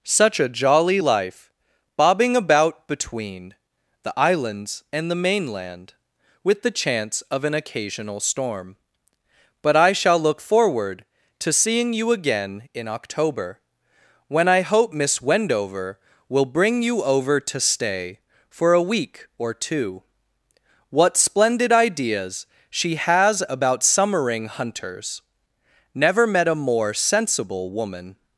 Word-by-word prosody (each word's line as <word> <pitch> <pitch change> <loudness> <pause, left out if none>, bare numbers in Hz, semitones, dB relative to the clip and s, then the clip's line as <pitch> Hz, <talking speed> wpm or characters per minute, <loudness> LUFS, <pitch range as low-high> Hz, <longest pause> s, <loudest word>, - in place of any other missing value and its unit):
Such 215 +1 +4
a - - +1
jolly 150 +10 +3
life, 90 - -1 0.5
bobbing 235 +11 +4
about 155 -6 +2
between 105 -9 -8 0.5
the - - -7
islands 110 - -1
and 160 +3 -4
the - - -1
mainland, 110 - -4 0.5
with 200 +2 0
the 245 - 0
chance 110 - -2
of 135 +1 -6
an 150 0 -2
occasional 105 -8 -7
storm. 100 -9 -4 0.8
But 150 0 +2
I 170 +4 +7
shall 180 -3 +3
look 155 -2 0
forward 205 - 0 0.4
to 160 - -2
seeing 235 +7 +3
you 225 +1 0
again 105 - -4
in 115 - -10
October, 135 - -5 0.7
when 165 +5 +1
I 185 0 +6
hope 215 +3 +1
Miss 145 -1 0
Wendover 100 - -2 0.3
will 135 +2 +2
bring 195 - +1
you 235 -2 -1
over 135 +1 +1
to 140 -1 -6
stay 95 -5 -1 0.3
for 170 +1 +1
a 175 0 +5
week 215 +6 -4
or 115 -1 -5
two. 95 - -5 0.9
What 165 +6 +3
splendid 235 +3 +4
ideas 120 - 0 0.2
she 170 -2 -1
has 190 +5 +3
about 130 -1 -1
summering 130 - +2
hunters! 115 -5 -9 0.7
never 190 - +3
met 180 -5 +2
a 165 - +2
more 115 -7 -1
sensible 95 - 0
woman. 95 -4 -9
150 Hz, 125 wpm, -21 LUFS, -, 0.9 s, I